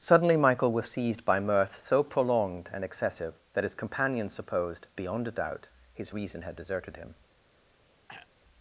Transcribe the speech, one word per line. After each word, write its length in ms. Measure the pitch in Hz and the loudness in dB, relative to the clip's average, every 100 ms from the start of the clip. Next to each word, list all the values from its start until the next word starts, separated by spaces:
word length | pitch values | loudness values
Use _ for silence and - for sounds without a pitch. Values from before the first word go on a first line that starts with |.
Suddenly 320 | - 170 170 | 6 6 6
Michael 360 | 160 139 123 127 | 6 6 6 2
was 180 | 113 113 | 2 -2
seized 340 | - 120 107 | -2 -2 0
by 160 | - 95 | 2 2
mirth 400 | 101 101 95 - | 4 2 2 -4
so 180 | - 135 | 2 2
prolonged 720 | 143 139 123 120 98 90 87 | 2 0 2 2 0 -4 -10
and 100 | 98 | -8
excessive 520 | 95 - 107 - 82 - _ | -8 -4 -4 -4 -8 -8 _
that 100 | - | -2
his 120 | 98 | -2
companions 580 | - 113 - 135 127 101 | -4 -8 -2 -2 -2 -4
supposed 540 | - - 95 87 82 - | -8 -4 -2 -2 -8 -12
beyond 320 | - 92 110 117 | -8 -6 -4 -4
a 40 | |
doubt 380 | - 80 - - _ _ | -6 -6 -8 -14 _ _
his 220 | - 95 | -14 -10
reason 300 | 104 98 85 | -8 -8 -10
had 120 | 87 | -12
deserted 400 | 80 85 92 - | -12 -6 -6 -6
him. 200 | - - - _ _ _ _ _ _ _ _ _ - - _ _ _ | -16 -18 -20 _ _ _ _ _ _ _ _ _ -20 -20 _ _ _